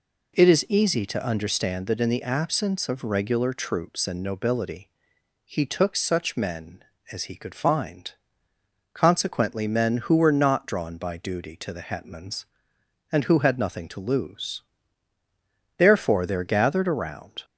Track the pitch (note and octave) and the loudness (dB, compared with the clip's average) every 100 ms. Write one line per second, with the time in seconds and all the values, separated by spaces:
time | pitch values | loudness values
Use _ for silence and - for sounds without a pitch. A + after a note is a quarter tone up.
0 | _ _ _ - F3+ D#3+ - G#3 G#3+ C3 | _ _ _ 6 8 6 4 2 2 0
1 | G2+ - - A2 G2+ - G2 F#2 G2 A2 | -4 -4 -2 -2 -2 -2 -2 -4 -4 0
2 | A#2 A#2+ B2 C3+ E3 - G#3 F#3+ - C3 | 0 0 -2 -2 -2 -2 -2 -4 -4 -6
3 | A#2 G2+ G#2 A#2+ B2 C3 - F#2 E2 - | -2 -2 0 0 0 -4 -4 -4 -6 -8
4 | - F2+ F#2+ F#2+ A#2 B2 F2+ D#2+ - _ | -6 -4 -6 -2 -2 -2 -4 -10 -14 _
5 | _ _ _ _ _ - C#3 - G3 - | _ _ _ _ _ -4 -4 0 0 0
6 | - E3+ - - G2 E2 E2 F2 _ _ | -2 -2 -2 -4 -4 -6 -12 -20 _ _
7 | - G2 - F2+ G2 - D#3 D#3 E2+ F2+ | -16 -12 -12 -12 -14 -2 0 0 -4 -12
8 | - _ _ _ _ _ _ _ _ - | -18 _ _ _ _ _ _ _ _ 4
9 | E3 F3 F3+ - A2 A2 G#2+ A2+ A2+ A#2 | 4 4 -2 0 0 0 0 2 2 0
10 | - D#3+ D#3+ C#3+ C#3+ C3+ - F#2+ E2 E2+ | 2 4 4 4 2 2 -2 -6 -6 -6
11 | F2 E2+ G2 F2+ E2 D#2+ - E2+ - F2+ | -6 -6 -6 -6 -8 -10 -10 -10 -8 -10
12 | - E2 F#2 - - _ _ _ _ _ | -10 -14 -10 -12 -14 _ _ _ _ _
13 | _ D3+ - E3 C#3 B2+ G2 - E2+ - | _ -2 4 4 4 2 -4 -4 -10 -8
14 | F#2+ C3+ E2 G2+ - - _ _ _ _ | -2 -2 -2 -10 -12 -12 _ _ _ _
15 | _ _ _ _ _ _ _ - F3+ G#3 | _ _ _ _ _ _ _ 4 6 6
16 | - G2 F2+ F#2 F2+ G#2 A#2+ F#3 F#3 C3+ | 4 0 2 -2 0 2 4 2 -2 -2
17 | D#2+ - - - - | -4 -10 -16 -18 -18